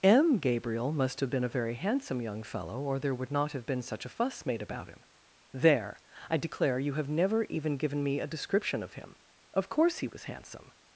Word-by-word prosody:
M. 255 - +8
Gabriel 120 -2 0
must 130 -4 0
have 135 - 0
been 130 -1 0
a 125 - 0
very 115 -1 -1
handsome 200 - -1
young 110 -2 -5
fellow, 110 +2 -6
or 135 -1 -1
there 135 0 -1
would 130 0 -5
not 145 +1 +1
have 135 -5 -7
been 130 -3 -1
such 125 - -6
a - - -8
fuss 245 +3 -3
made 115 -4 -1
about - - -8
him. - - -19 0.5
There! 130 -7 +5 0.3
I 160 - +2
declare 135 -4 0
you 140 +1 -1
have 150 0 -2
never 190 +9 +3
even 155 -5 -2
given 145 0 -1
me 140 0 +1
a - - -2
description 195 +6 0
of - - -9
him. - - -14 0.4
Of 195 0 0
course 335 +3 +4
he - - -2
was - - -13
handsome." - - -12
140 Hz, 220 wpm, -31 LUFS, 125-165 Hz, 0.5 s, M